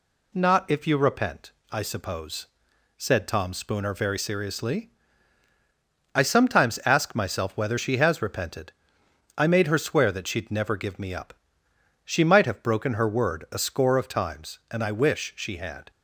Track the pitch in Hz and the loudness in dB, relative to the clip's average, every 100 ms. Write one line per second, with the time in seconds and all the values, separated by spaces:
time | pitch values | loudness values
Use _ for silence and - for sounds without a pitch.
0 | _ _ _ 185 180 185 - 147 156 147 | _ _ _ 0 4 4 2 -2 2 2
1 | 139 - 92 67 - _ _ 110 - 101 | 2 2 -6 -6 -20 _ _ -8 -6 -8
2 | - 85 78 - - _ _ _ _ _ | -8 -8 -8 -14 -14 _ _ _ _ _
3 | - 120 - 107 92 92 - 104 101 95 | 2 2 2 -2 -2 -8 -6 -4 -4 -2
4 | 104 98 - 101 101 - 113 180 226 _ | -2 -2 -4 -6 -6 -6 -4 -4 -8 _
5 | _ _ _ _ _ _ _ _ _ _ | _ _ _ _ _ _ _ _ _ _
6 | _ 135 135 233 247 190 123 - - 143 | _ 0 4 4 6 4 2 0 2 2
7 | - 117 95 - 95 - 104 117 - 123 | 2 -4 -2 -2 -4 -2 -2 -2 -2 2
8 | 156 160 104 - 82 - - _ _ _ | 2 2 -4 -4 -8 -10 -18 _ _ _
9 | _ _ _ - 156 180 151 156 - 156 | _ _ _ 0 4 4 4 0 2 2
10 | 113 92 90 117 104 104 107 101 104 92 | 2 0 -4 -6 -4 -4 -2 -2 -4 -6
11 | 95 85 - - _ _ _ _ _ _ | -8 -8 -10 -20 _ _ _ _ _ _
12 | - - 165 202 156 104 - 110 135 110 | -4 2 6 6 6 -2 0 0 0 0
13 | 113 110 107 80 - - - - 131 131 | 0 2 -2 -4 -10 -6 -4 2 2 2
14 | 123 113 87 76 80 - _ 117 107 107 | 0 -4 -4 -8 -16 -18 _ -6 -4 0
15 | 147 - - - - 85 90 69 - _ | 0 0 -6 -10 -10 -8 -10 -10 -18 _